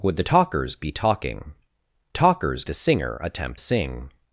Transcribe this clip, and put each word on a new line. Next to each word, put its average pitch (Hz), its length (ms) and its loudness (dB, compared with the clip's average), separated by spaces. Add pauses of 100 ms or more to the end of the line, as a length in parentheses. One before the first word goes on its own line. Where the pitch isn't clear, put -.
Would 95 160 0
the 92 60 0
talkers 117 520 2
be 76 160 -6
talking? 73 600 -2 (600)
talkers 151 540 2
the 76 60 -4
singer 67 480 0
attempt 73 420 -6
sing? 65 540 -2 (220)